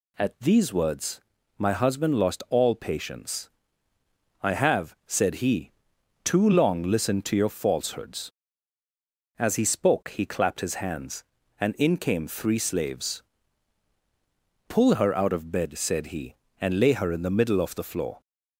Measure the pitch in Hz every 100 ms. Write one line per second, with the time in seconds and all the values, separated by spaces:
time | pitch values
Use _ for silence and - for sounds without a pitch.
0 | _ - 101 _ 127 226 175 92 80 73
1 | - - _ _ _ _ 101 92 127 135
2 | 160 131 92 - - 123 123 110 - 78
3 | - 62 - - - _ _ _ _ _
4 | _ _ _ _ 98 92 143 117 80 _
5 | _ - 95 82 127 98 69 _ _ _
6 | _ _ - 175 214 180 127 87 87 110
7 | - 98 - 104 104 - 110 80 - -
8 | - - - _ _ _ _ _ _ _
9 | _ _ _ - 117 - 107 - 185 147
10 | - - 98 - 92 - 92 - 95 78
11 | 67 - _ _ _ _ 104 - 147 175
12 | - 90 76 - 110 110 - 90 73 64
13 | - - _ _ _ _ _ _ _ _
14 | _ _ _ _ _ _ _ - 254 151
15 | 101 85 98 90 82 90 78 78 - 82
16 | 76 80 65 _ _ _ 95 92 131 135
17 | 92 85 90 101 117 98 85 - - 87
18 | 65 - _ _ _